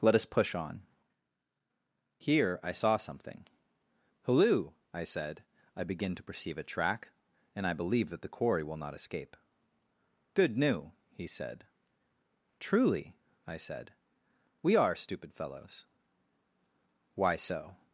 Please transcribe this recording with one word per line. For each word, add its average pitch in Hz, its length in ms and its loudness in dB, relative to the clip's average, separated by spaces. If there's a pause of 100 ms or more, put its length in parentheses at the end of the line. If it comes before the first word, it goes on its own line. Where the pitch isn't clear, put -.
Let 110 140 8
us 110 100 4
push - 300 0
on. 82 280 -6 (1400)
Here 123 440 2
I 87 80 -4
saw 110 260 2
something: - 500 -12 (760)
Halloo! 143 500 4 (200)
I 85 100 -4
said, 78 400 -6 (320)
I - 80 -4
begin 92 320 -2
to - 80 -14
perceive - 340 -8
a 78 60 -8
track, 90 460 -2 (460)
and 101 100 -4
I 87 80 0
believe 92 360 0
that 85 120 -10
the - 60 -10
quarry 104 360 0
will 78 140 -6
not 73 160 -8
escape. - 440 -10 (960)
Good 143 240 4
new, 107 340 0 (220)
he 87 140 -8
said. - 380 -8 (920)
Truly, 190 560 2 (320)
I 82 100 -8
said, - 360 -10 (680)
we 190 140 4
are 104 200 4
stupid - 360 -10
fellows. - 540 -12 (1300)
Why 90 220 2
so? 85 400 -6 (180)